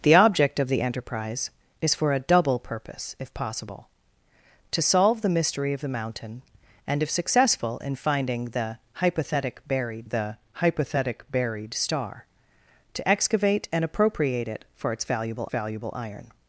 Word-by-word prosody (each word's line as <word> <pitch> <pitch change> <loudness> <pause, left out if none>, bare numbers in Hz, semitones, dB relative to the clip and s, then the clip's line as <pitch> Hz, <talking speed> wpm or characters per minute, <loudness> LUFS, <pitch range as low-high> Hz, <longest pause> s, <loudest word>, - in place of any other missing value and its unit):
The 155 +1 +9
object 175 -9 +7
of 140 - +2
the 130 0 +1
enterprise 120 -2 -3 0.3
is 160 -2 +4
for 150 -2 +1
a 135 - +2
double 140 -2 +4
purpose, 115 -2 -9
if - - -10
possible - - -7 0.8
to - - +1
solve 200 +8 +5
the 210 - +1
mystery 150 -5 +1
of 140 - -6
the 145 - -4
mountain, 115 0 -7 0.4
and 145 +2 +1
if 155 - -2
successful 175 - +3
in 140 -1 -5
finding 130 -4 -1
the 115 -2 -4 0.2
"hypothetic 155 -7 -1
buried 115 -4 -3
the 110 -2 -4 0.2
hypothetic 145 -7 -1
buried 115 -3 -2
star" - - -2 0.7
to - - -5
excavate 205 0 +3
and 165 0 +1
appropriate 150 - +1
it 110 - -8
for - - -3
its 115 - -4
valuable 115 0 -3
valuable 110 -3 -5
iron. 110 -4 -9
135 Hz, 150 wpm, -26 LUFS, 115-165 Hz, 0.8 s, The